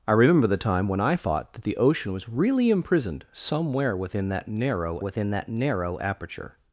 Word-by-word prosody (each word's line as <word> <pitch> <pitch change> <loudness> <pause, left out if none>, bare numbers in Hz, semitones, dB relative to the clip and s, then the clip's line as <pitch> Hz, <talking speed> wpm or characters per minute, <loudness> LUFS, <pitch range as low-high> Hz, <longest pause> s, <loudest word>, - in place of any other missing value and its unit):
I 110 - +4
remember 120 +4 +7
the 100 -1 +1
time 95 -2 0
when 95 0 -1
I 150 +12 +3
thought 175 - -3
that 120 - -14
the 105 -2 -3
ocean 135 -5 +3
was 95 +2 -7
really 230 - +3
imprisoned 160 - 0
somewhere 140 -6 -1
within 95 +1 -4
that 95 -1 -4
narrow 110 -8 -2
within 100 +1 -3
that 100 -1 -4
narrow 115 -8 -2
aperture. 100 0 -7
110 Hz, 185 wpm, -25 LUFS, 95-140 Hz, -, remember